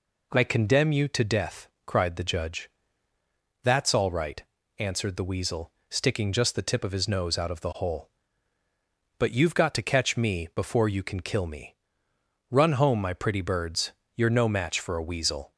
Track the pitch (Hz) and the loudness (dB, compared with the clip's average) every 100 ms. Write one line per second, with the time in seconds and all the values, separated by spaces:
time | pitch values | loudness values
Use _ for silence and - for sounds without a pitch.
0 | _ _ _ 127 123 117 107 135 156 143 | _ _ _ 0 2 2 4 4 4 2
1 | 143 - 107 110 82 - - _ - 110 | 0 0 0 0 -2 -8 -20 _ -2 0
2 | 90 85 87 90 82 82 - _ _ _ | 2 -2 -4 -4 -4 -8 -14 _ _ _
3 | _ _ _ _ _ _ 123 131 - 120 | _ _ _ _ _ _ 0 2 2 2
4 | 98 85 78 - _ _ _ - 104 90 | 2 -2 -4 -8 _ _ _ -6 -6 -4
5 | 104 92 92 92 90 82 82 _ _ - | -4 -4 -4 -2 -4 -6 -10 _ _ -2
6 | 135 - 104 95 120 - 98 123 101 95 | 0 0 0 0 0 -2 -4 -4 -2 -4
7 | 92 95 87 82 87 85 90 - 92 78 | -2 -2 -2 -4 -4 -4 -6 -4 -4 -4
8 | - _ _ _ _ _ _ _ _ _ | -10 _ _ _ _ _ _ _ _ _
9 | _ _ 117 117 165 - 156 - - 135 | _ _ -2 2 2 4 2 0 2 2
10 | - - 117 90 80 - 95 120 110 98 | 2 0 0 0 -4 -6 0 2 2 0
11 | 92 95 - 107 87 73 - _ _ _ | -4 -6 -2 -4 -4 -8 -14 _ _ _
12 | _ _ _ _ _ 123 165 127 143 113 | _ _ _ _ _ 2 4 4 4 4
13 | 92 90 - 101 87 90 85 85 - _ | 0 -2 -2 0 0 -2 -2 -4 -6 _
14 | _ - 113 120 113 101 82 - - 85 | _ 0 2 4 2 0 -2 -6 -4 -4
15 | 82 85 82 76 69 | -4 -2 -2 -4 -8